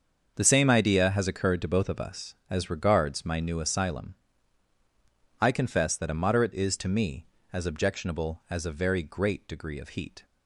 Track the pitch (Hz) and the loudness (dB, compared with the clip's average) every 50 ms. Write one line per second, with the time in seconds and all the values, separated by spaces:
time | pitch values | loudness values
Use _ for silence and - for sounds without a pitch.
0 | _ _ _ _ _ _ _ - 107 - 135 135 143 139 123 113 101 107 98 92 | _ _ _ _ _ _ _ 2 4 6 6 6 6 6 6 6 6 6 6 6
1 | 92 95 98 101 92 95 90 - - 95 90 87 90 80 87 92 95 - 87 - | 6 4 4 2 0 -2 -2 0 0 0 0 0 -2 0 0 0 2 0 -4 -6
2 | - - - - - - - _ _ _ 95 92 85 - 90 78 - 101 107 92 | -6 -10 -10 -14 -16 -16 -18 _ _ _ -4 -4 -4 -4 -8 -2 2 4 4 4
3 | 78 71 69 - - 85 82 82 82 85 85 82 78 - - 98 95 90 76 60 | 4 0 -4 -8 -6 -4 -4 -4 -2 -4 -4 -4 -4 -4 -2 -2 -2 -2 -4 -6
4 | - - - _ _ _ _ _ _ _ _ _ _ _ _ _ _ _ _ _ | -10 -14 -18 _ _ _ _ _ _ _ _ _ _ _ _ _ _ _ _ _
5 | _ _ _ _ _ _ _ _ 110 123 127 - 131 113 - 90 80 80 - - | _ _ _ _ _ _ _ _ 0 2 2 0 -4 0 0 0 0 0 -2 -4
6 | 82 78 78 80 87 98 110 120 120 107 - 92 98 98 - - - 92 95 113 | -4 -4 -4 -2 0 0 2 2 0 0 -2 -2 -2 -2 -2 -4 -4 -2 0 0
7 | 113 80 65 76 - _ _ _ _ _ - 92 85 87 76 - 101 98 - - | 0 -2 -4 -10 -16 _ _ _ _ _ -8 -4 -4 -4 -2 0 -2 -2 -2 -2
8 | - 92 80 82 80 80 80 - _ _ 90 87 90 85 76 76 92 92 95 92 | -8 -6 -4 -4 -4 -4 -6 -8 _ _ -8 -6 -6 -6 -4 -2 0 0 0 0
9 | 80 73 - - 95 104 95 - _ - 80 76 - 78 73 67 69 - - 101 | -2 -6 -4 -2 0 0 0 -4 _ -14 -14 -12 -10 -10 -10 -10 -12 -10 -10 -10
10 | 76 - _ - _ _ _ _ _ | -10 -10 _ -20 _ _ _ _ _